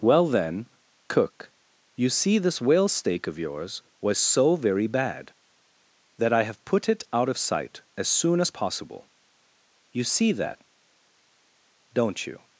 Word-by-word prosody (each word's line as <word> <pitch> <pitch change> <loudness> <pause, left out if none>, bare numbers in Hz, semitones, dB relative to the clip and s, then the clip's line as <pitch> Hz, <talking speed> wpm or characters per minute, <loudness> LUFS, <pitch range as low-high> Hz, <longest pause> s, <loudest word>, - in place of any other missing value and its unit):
"Well 170 +3 +6
then, 105 - -1 0.4
cook, - - -1 0.4
you 125 +1 +1
see 200 - +3
this 180 -4 0
whale 175 +11 +4
steak 90 - -1
of 80 - -6
yours 75 -3 -7 0.2
was 105 0 0
so 155 +6 +5
very 105 - 0
bad, 130 +3 -3 0.9
that 115 0 +1
I 115 - +5
have 110 0 -10
put 200 +3 0
it 220 -1 +1
out 120 +2 +2
of 130 - -3
sight - - -3
as - - -3
soon 170 +1 +4
as 175 - +2
possible; - - -7 0.8
you 125 - -3
see 220 - +3
that, - - -5 1.3
don't - - -1
you? - - -12
130 Hz, 150 wpm, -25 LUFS, 110-175 Hz, 1.3 s, Well